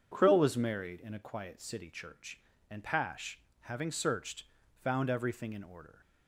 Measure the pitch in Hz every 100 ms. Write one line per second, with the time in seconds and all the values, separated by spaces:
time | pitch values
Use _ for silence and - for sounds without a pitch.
0 | _ - 190 196 143 120 117 104 92 87
1 | 107 107 - 110 92 - - 110 85 -
2 | 80 - - - _ _ _ 107 - 160
3 | 110 - - - _ _ - 120 160 -
4 | 160 107 - - - _ _ _ 131 127
5 | 131 123 123 - 113 107 92 87 76 -
6 | _ _